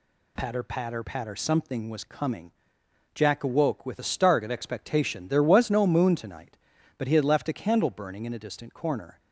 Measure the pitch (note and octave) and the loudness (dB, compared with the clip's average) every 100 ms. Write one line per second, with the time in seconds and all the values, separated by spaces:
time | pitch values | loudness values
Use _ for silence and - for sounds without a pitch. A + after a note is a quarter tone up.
0 | _ _ _ - B2 B2 A#2+ - A#2+ A#2 | _ _ _ -8 -4 -6 -6 -8 -6 -6
1 | A#2 C3 A2 G2+ - D#3+ - A#2+ A2 A2 | -6 -6 -6 -6 0 0 0 -8 -6 -10
2 | - - - G2+ E2+ _ _ _ _ _ | -12 -6 -6 -6 -12 _ _ _ _ _
3 | _ - D3 C#3+ C3+ B2+ C#3+ G2+ C3 A2 | _ 0 2 2 0 2 2 0 -10 -10
4 | - - F#3 C#3 G#2+ A#2+ - A2+ - D3+ | -8 2 4 4 0 -8 -6 -10 -2 0
5 | - G2+ F2+ C#3+ D3 G3+ A#3+ G#3 G3 E3 | 0 -6 -2 2 6 6 6 2 4 4
6 | F#3 F3 G2+ E2 D2+ _ _ _ _ _ | 4 2 -4 -14 -18 _ _ _ _ _
7 | B2+ D#3 C#3+ D3+ - D3 G3+ A3+ D3+ G2 | 2 2 4 2 0 -4 0 2 0 -4
8 | G2 G2 A#2 A#2 G#2+ - A#2 - E3 B2+ | -10 -8 -8 -8 -10 -14 -16 -8 -6 -6
9 | E2+ _ _ | -8 _ _